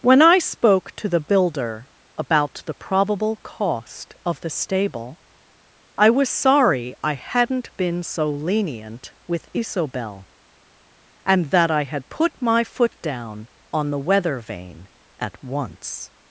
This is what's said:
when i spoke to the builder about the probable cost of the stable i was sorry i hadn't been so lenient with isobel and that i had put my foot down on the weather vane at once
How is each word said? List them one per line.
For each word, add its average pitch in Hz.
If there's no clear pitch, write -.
when 262
i 339
spoke -
to -
the 170
builder 147
about 147
the 151
probable 202
cost -
of 175
the 165
stable 151
i 214
was 254
sorry 175
i 151
hadn't 240
been 175
so 156
lenient 147
with 170
isobel 127
and 185
that 170
i 151
had 139
put -
my 233
foot -
down 117
on 147
the 143
weather 165
vane 90
at -
once 127